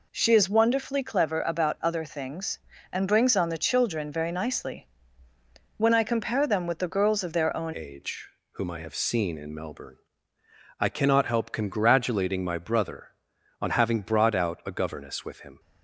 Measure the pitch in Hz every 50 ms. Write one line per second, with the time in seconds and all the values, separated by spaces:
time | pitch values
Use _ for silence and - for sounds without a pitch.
0 | _ _ - - - 226 233 214 190 185 202 220 226 233 247 277 - - 262 277
1 | 262 - - 196 170 143 156 160 156 - 156 170 160 151 - _ - 170 165 165
2 | 160 147 - 147 135 131 143 180 196 - - _ _ - - - - _ - 185
3 | 196 180 208 220 247 254 - 202 170 165 165 156 - - - 254 247 208 160 156
4 | 147 151 143 165 160 170 175 180 202 254 247 - - 135 123 - - _ _ _
5 | _ _ _ - - - _ _ _ _ _ - _ _ _ - 214 226 226 226
6 | 220 220 240 226 208 - 233 269 294 262 214 185 175 170 170 _ 180 170 - 196
7 | 202 214 214 208 196 170 156 170 160 160 - 160 165 160 156 160 78 71 69 69
8 | _ - - - - - _ _ _ _ _ - 98 87 85 80 82 80 - -
9 | - - - 117 104 92 80 76 73 76 76 76 80 78 73 - 71 65 64 _
10 | _ _ _ _ _ _ _ _ _ _ _ - - - - _ 104 104 - -
11 | 139 139 139 139 131 - 120 113 107 - - - 110 98 90 107 107 113 127 135
12 | 120 - 113 101 92 92 95 92 92 90 85 85 85 - 113 113 101 - 71 -
13 | - - _ _ _ _ _ _ _ _ _ _ 101 92 - - 117 110 117 110
14 | 95 - 110 107 110 113 - 92 87 85 87 - _ 98 95 - 95 87 78 71
15 | 71 69 - - - 73 71 - - 73 67 - _ _ _ _